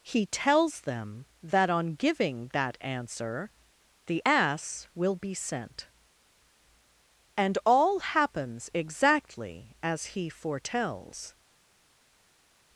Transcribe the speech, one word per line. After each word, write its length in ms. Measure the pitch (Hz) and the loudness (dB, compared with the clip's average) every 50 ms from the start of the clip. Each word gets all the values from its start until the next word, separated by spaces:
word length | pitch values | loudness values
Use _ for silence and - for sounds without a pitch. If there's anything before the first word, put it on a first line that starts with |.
He 240 | _ - - 233 202 | _ 0 0 0 2
tells 560 | - - - - 269 294 311 330 311 - - | 2 -2 0 4 6 6 6 4 2 -2 -6
them 440 | - 147 123 117 110 104 104 117 135 _ _ _ - | -6 -4 -4 -4 -6 -8 -10 -12 -14 _ _ _ -4
that 260 | 160 185 190 190 175 | 2 4 4 4 6
on 260 | 175 170 170 165 156 | 4 2 0 -2 -2
giving 540 | - - 294 330 - 226 156 127 117 120 127 - | 0 0 0 2 2 0 -2 0 -6 -8 -4 -2
that 240 | 147 135 127 - - | -2 -2 -2 -4 -8
answer 680 | - 135 131 127 120 - - - 120 113 113 135 190 220 _ _ _ _ _ _ _ _ _ _ _ | -8 -6 -6 -6 -6 -8 -8 -6 -6 -4 -4 -6 -8 -10 _ _ _ _ _ _ _ _ _ _ _
the 160 | - 170 165 - | -4 -4 2 4
ass 600 | 269 302 277 185 147 143 156 - - - - - - _ | 4 4 6 4 2 0 -4 -6 -10 -12 -12 -14 -14 _
will 220 | 170 175 190 196 | 0 0 0 0
be 180 | 180 - 196 185 | 0 -6 -8 -8
sent. 560 | - - - 156 131 113 107 - - - _ _ _ _ _ _ _ _ _ _ _ _ _ _ _ _ _ _ _ _ _ _ _ _ _ _ _ _ _ _ | -8 -6 -6 -6 -6 -6 -8 -12 -16 -16 _ _ _ _ _ _ _ _ _ _ _ _ _ _ _ _ _ _ _ _ _ _ _ _ _ _ _ _ _ _
And 220 | - 196 190 190 - _ | 0 0 2 0 2 _
all 340 | 220 247 262 302 381 403 370 | 6 6 6 6 4 2 0
happens 680 | - - - 320 294 - - 165 135 123 113 117 - - - | -4 0 2 2 2 2 0 -6 -6 -6 -8 -12 -12 -6 -4
exactly 1000 | 170 160 156 156 - 269 285 302 190 _ - - - 113 95 82 85 - 110 - _ | -4 -4 -4 -2 4 4 4 4 4 _ -8 -12 -10 -10 -10 -10 -14 -18 -20 -14 _
as 340 | - 165 165 151 - - - | -4 -4 -4 -4 -6 -8 -6
He 140 | 202 175 160 | -6 -6 -6
foretells. 1040 | - - - 160 147 135 _ - - 240 233 170 113 92 90 82 - - - - _ _ _ _ _ _ _ _ _ _ _ _ _ _ _ _ _ _ _ _ _ _ _ _ _ _ _ _ _ | -8 -6 -6 -4 -4 -4 _ -4 -4 -2 -2 -2 -6 -8 -12 -16 -14 -14 -16 -16 _ _ _ _ _ _ _ _ _ _ _ _ _ _ _ _ _ _ _ _ _ _ _ _ _ _ _ _ _